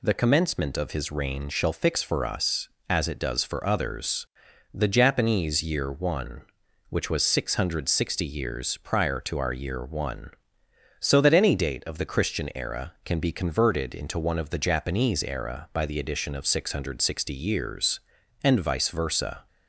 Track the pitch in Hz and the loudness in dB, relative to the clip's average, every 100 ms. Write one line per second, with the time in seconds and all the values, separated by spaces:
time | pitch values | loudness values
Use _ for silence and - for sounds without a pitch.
0 | 107 - 120 147 175 - 76 71 73 78 | 2 4 4 4 2 0 -2 -2 -2 -2
1 | 73 76 69 69 71 - 85 - 170 - | -2 -2 -2 -2 -4 0 0 2 0 0
2 | - 73 58 52 - - - _ - 87 | -2 -2 -2 -2 -2 -4 -8 _ -2 0
3 | 78 58 69 60 - 73 95 104 58 55 | 0 -2 -2 -2 -2 -4 0 0 -2 -4
4 | - - - _ - - _ 104 104 110 | -6 -6 -8 _ -20 -20 _ 0 2 6
5 | 127 139 113 107 78 76 80 76 69 69 | 6 4 2 2 2 0 0 -2 -2 -2
6 | 90 73 60 62 - _ _ _ _ 87 | -2 -2 -6 -10 -16 _ _ _ _ -4
7 | - 78 - - - - 90 82 69 - | 0 0 2 0 0 0 2 0 0 0
8 | 120 - 76 73 62 58 - - - 110 | 0 -2 -2 -2 -4 -4 -6 -6 -2 0
9 | 80 67 - 73 65 64 67 64 64 78 | 2 0 -2 -2 0 -2 -4 -6 -4 -4
10 | 71 50 - - _ _ _ _ _ _ | -4 -4 -10 -18 _ _ _ _ _ _
11 | - 143 143 160 214 101 80 64 - 78 | 4 6 8 6 6 4 0 -2 -8 -6
12 | 82 - 98 - 73 65 58 58 65 _ | 0 2 2 0 -4 -4 -6 -6 -8 _
13 | - 82 82 - 87 78 117 78 65 - | -2 0 0 0 0 4 4 2 -2 -6
14 | 73 85 80 82 73 82 90 80 82 92 | -4 -2 0 -2 -2 -2 0 0 0 0
15 | 127 90 62 67 57 67 80 80 78 73 | 2 0 -2 -4 -6 -8 -6 -2 -2 -2
16 | 69 73 - 71 - 80 - 73 67 65 | -4 -4 -4 -4 -2 -2 -2 -4 -4 -2
17 | - - - 67 87 101 57 50 - - | -2 -2 -6 -4 -2 0 -2 -2 -2 -2
18 | _ _ _ _ 143 123 76 65 - 82 | _ _ _ _ 4 4 2 0 -2 0
19 | 80 - 53 50 _ _ | 0 0 -2 -8 _ _